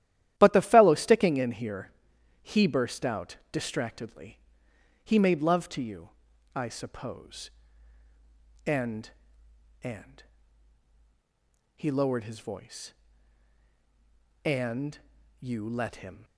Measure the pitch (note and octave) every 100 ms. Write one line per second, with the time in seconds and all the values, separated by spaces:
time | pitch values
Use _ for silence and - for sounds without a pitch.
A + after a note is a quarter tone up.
0 | _ _ _ _ G3+ G3 - A#3 G3+ D3+
1 | - A3+ F#3 C#3 B2 A2+ A#2 F#2+ - _
2 | _ _ _ _ - G#3+ G3 C3 A#2+ -
3 | C3 G#2 F2 - _ C#3 - D#3 A#2 -
4 | A#2 - F2+ - _ _ _ _ _ _
5 | - G#3+ F#3+ E3 D#3 F3 - - A#2 F#2
6 | E2 _ _ _ _ C#3 A#2+ - B2+ -
7 | B2 D#2 - - - - _ - - -
8 | - _ _ _ _ - - C#3+ A#2+ A2
9 | - - _ _ - - _ _ C3 G#2+
10 | - C#3 - _ _ _ _ _ _ _
11 | _ _ _ _ _ _ _ _ D#3 C3+
12 | C3+ B2 G#2+ A2 - F#2+ - - - _
13 | _ _ _ _ _ _ _ _ _ _
14 | _ _ _ _ D#3+ C3+ B2 A#2+ D3 D3
15 | _ _ _ _ B2+ A#2 G#2+ A#2+ A2+ -
16 | F#2+ G2+ A2